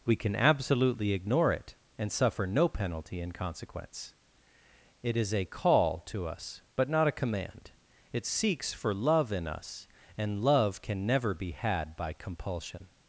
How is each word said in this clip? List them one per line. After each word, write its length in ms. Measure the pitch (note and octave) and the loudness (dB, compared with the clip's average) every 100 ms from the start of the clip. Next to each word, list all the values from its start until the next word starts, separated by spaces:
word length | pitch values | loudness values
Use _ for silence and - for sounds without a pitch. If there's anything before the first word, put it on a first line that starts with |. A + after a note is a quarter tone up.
We 100 | A#2 | 2
can 200 | A2 G#2 | 2 2
absolutely 760 | G2+ B2+ C#3+ - B2+ B2+ A#2 G#2 | 4 4 4 2 2 2 2 0
ignore 380 | G2 F#2+ C#3 D3+ | 0 0 2 2
it 240 | D#2+ - - _ - | 0 -4 -20 _ -6
and 140 | G#2 | -4
suffer 360 | - B2 - F#2 | 2 0 2 -2
no 200 | A2 E3+ | 2 2
penalty 520 | - F#2+ D#2+ - F2+ | 0 -4 -4 -6 -6
in 120 | F2 | -6
consequence. 800 | - F2+ E2+ - - - - - _ _ _ _ _ _ - _ _ | -4 -6 -6 -10 -12 -12 -14 -16 _ _ _ _ _ _ -20 _ _
It 140 | A#2+ A#2 | -2 0
is 160 | G#2 | 2
a 120 | G#2+ | 0
call 580 | F#2 - F3+ C3+ E2+ E2 - | -2 0 4 6 6 0 -6
to 200 | G#2+ E2+ | -4 -4
us, 360 | D#2+ - - _ - | -6 -12 -16 _ -2
but 140 | C3 | 0
not 180 | D#3 D3+ | 2 2
a 40 | |
command. 600 | - B2 G#2 F#2 - - - _ _ _ | 0 -2 -2 -4 -12 -20 -20 _ _ _
It 140 | B2 - | -6 -4
seeks 480 | - A3 D#3 - | 0 0 0 -4
for 200 | - A2 | -2 0
love 380 | G2 B2+ D#3+ B2 | 2 2 2 2
in 160 | F#2+ E2 | -2 -2
us, 380 | D2+ - - - - - - | -6 -10 -14 -16 -20 -16 -4
and 240 | G#2+ G2+ | -2 2
love 400 | B2 C#3+ G#2+ - | 4 6 4 0
can 240 | - G2 G2+ | -4 -2 0
never 280 | C3 A#2+ | 2 0
be 180 | F2 F2+ | -2 -4
had 440 | D#2+ A2+ F2+ D#2 - | -4 -2 -2 -2 -4
by 160 | D#2+ | -6
compulsion. 800 | D#2 - F2 - F2 - F2 F#2+ _ | -6 -10 -8 -6 -6 -8 -14 -16 _